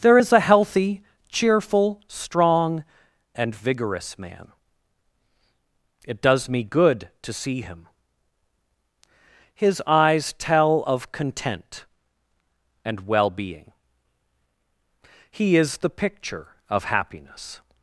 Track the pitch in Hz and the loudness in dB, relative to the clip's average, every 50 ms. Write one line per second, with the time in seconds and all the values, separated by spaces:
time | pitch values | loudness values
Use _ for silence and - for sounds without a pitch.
0 | - 233 240 247 240 - 240 220 165 - 208 208 208 - - 196 190 196 202 196 | 6 6 6 6 6 6 4 2 6 6 4 4 4 2 0 0 0 0 -4 -8
1 | _ _ _ _ _ _ - - 233 226 214 214 - - - 202 202 208 208 208 | _ _ _ _ _ _ -4 0 2 2 2 2 0 0 0 2 2 0 -2 _
2 | _ _ - - - - - 170 170 170 165 165 165 160 165 160 151 _ _ _ | _ _ -16 -16 -14 -4 0 2 4 4 4 2 2 0 -4 -6 -8 _ _ _
3 | _ _ _ _ _ _ _ - 120 117 110 98 104 127 131 117 120 104 95 87 | _ _ _ _ _ _ _ -4 -4 -4 -4 -4 -4 -4 -2 -2 -4 -6 -6 -6
4 | - - - - 95 87 90 - - _ _ _ _ _ _ _ _ _ _ _ | -8 -12 -14 -14 -14 -16 -16 -18 -20 _ _ _ _ _ _ _ _ _ _ _
5 | _ _ _ _ _ _ _ _ _ _ _ _ _ _ _ _ _ _ _ _ | _ _ _ _ _ _ _ _ _ _ _ _ _ _ _ _ _ _ _ _
6 | _ - 117 101 - 135 131 131 - - 127 123 113 101 - 151 180 165 127 101 | _ -12 -10 0 2 2 4 2 0 -4 -4 -4 -4 -2 2 4 4 4 2 0
7 | - - _ _ - - 110 - - 139 131 131 113 - 87 85 82 _ _ _ | -8 -18 _ _ -14 -12 -12 -10 -8 -8 -8 -8 -8 -12 -14 -16 -18 _ _ _
8 | _ _ _ _ _ _ _ _ _ _ _ _ _ _ _ _ _ _ _ _ | _ _ _ _ _ _ _ _ _ _ _ _ _ _ _ _ _ _ _ _
9 | _ _ _ _ _ _ _ _ _ _ _ _ 214 202 185 - - - 156 156 | _ _ _ _ _ _ _ _ _ _ _ _ 0 0 0 0 -2 2 2 4
10 | 156 156 156 156 147 - - _ - - 165 156 156 156 160 156 - - 131 123 | 4 4 2 0 -2 -6 -10 _ -2 2 2 4 4 4 2 0 0 -2 -4 -4
11 | - - - - 151 135 - - - 135 104 82 _ _ - - - _ _ _ | -4 -10 -8 -6 -6 -6 -6 -6 -6 -6 -6 -6 _ _ -20 -20 -20 _ _ _
12 | _ _ _ _ _ _ _ _ _ _ _ _ _ _ _ _ _ 110 110 95 | _ _ _ _ _ _ _ _ _ _ _ _ _ _ _ _ _ -10 -10 -8
13 | 95 98 110 107 104 101 90 98 101 92 82 78 76 - _ _ _ _ _ _ | -4 0 2 2 2 0 -2 -6 -10 -10 -12 -16 -20 -20 _ _ _ _ _ _
14 | _ _ _ _ _ _ _ _ _ _ _ _ _ _ _ _ _ _ _ _ | _ _ _ _ _ _ _ _ _ _ _ _ _ _ _ _ _ _ _ _
15 | _ _ _ _ _ _ _ - 214 196 175 160 160 139 - - - - - - | _ _ _ _ _ _ _ -2 0 4 4 4 4 2 -2 -4 -6 -6 -4 -4
16 | 208 190 _ _ - - 101 82 - - _ _ _ _ 104 101 - - 120 101 | -6 -6 _ _ -14 -12 -12 -12 -14 -18 _ _ _ _ -4 -4 -2 -2 -2 -2
17 | 90 _ - 78 69 67 - - - - - - _ _ _ _ | -2 _ -14 -20 -18 -20 -20 -20 -18 -18 -20 -20 _ _ _ _